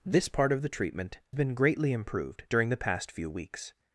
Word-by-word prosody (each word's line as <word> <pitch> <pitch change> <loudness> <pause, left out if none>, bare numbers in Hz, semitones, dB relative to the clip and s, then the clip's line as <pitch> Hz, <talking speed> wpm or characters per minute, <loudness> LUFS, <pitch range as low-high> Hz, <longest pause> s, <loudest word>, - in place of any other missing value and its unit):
This 185 -1 +4
part 140 0 +3
of 140 +1 +2
the 150 - -1
treatment 95 -8 -5 0.2
been 140 -3 +1
greatly 140 +2 +4
improved 105 - -4
during 115 0 +4
the 125 - +1
past - - -2
few 80 -1 -6
weeks. - - -9
130 Hz, 200 wpm, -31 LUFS, 110-145 Hz, 0.2 s, This